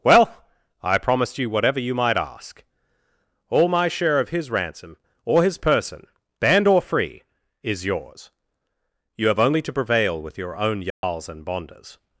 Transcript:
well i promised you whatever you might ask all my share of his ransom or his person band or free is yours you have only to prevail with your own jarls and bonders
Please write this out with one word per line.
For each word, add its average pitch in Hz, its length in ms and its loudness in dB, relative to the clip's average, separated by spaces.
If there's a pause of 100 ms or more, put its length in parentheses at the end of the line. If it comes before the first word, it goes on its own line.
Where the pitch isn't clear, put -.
well 214 400 6 (380)
i 95 160 0
promised 127 400 0
you 127 120 -4
whatever 117 300 0
you 123 140 -4
might 120 240 0
ask - 460 -8 (880)
all 151 180 2
my 175 200 0
share 160 320 0
of 123 100 -2
his 160 200 -6
ransom 87 480 -6 (280)
or 156 180 4
his 185 140 0
person 123 500 -2 (320)
band 185 280 2
or 190 140 4
free 98 420 -4 (380)
is 95 240 -6
yours 80 460 -6 (840)
you 107 120 0
have 107 120 2
only 147 220 2
to 147 120 -10
prevail 110 480 0
with 78 160 -12
your 90 200 -8
own 104 260 -2
jarls 87 460 -6
and 78 160 -16
bonders 90 540 -10 (200)